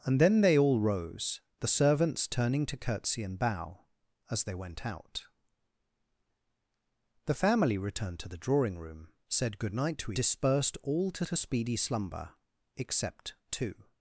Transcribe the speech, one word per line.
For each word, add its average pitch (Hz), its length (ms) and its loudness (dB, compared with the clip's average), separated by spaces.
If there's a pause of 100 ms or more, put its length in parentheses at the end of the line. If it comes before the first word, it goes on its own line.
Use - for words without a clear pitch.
And 131 160 2
then 202 220 6
they 175 160 6
all 139 220 6
rose, 101 600 -2 (180)
the - 80 -4
servants 147 600 2
turning 127 400 0
to - 100 -8
curtsy - 440 -4
and 95 160 -6
bow 92 440 -2 (500)
as 113 140 -2
they 98 100 -4
went 90 300 -10
out. - 420 -10 (2000)
The 147 80 2
family 185 420 4
returned 95 440 -4
to - 80 -8
the 90 80 -8
drawing 120 420 0
room, 80 340 -14 (160)
said 113 300 -2
good 104 160 -4
night 143 240 -2
to - 140 -6
dispersed 135 680 0
all 175 300 0
to - 120 -4
to 170 120 -4
speedy 120 420 -2
slumber 87 600 -4 (400)
except - 580 -6 (160)
two. - 340 -6 (160)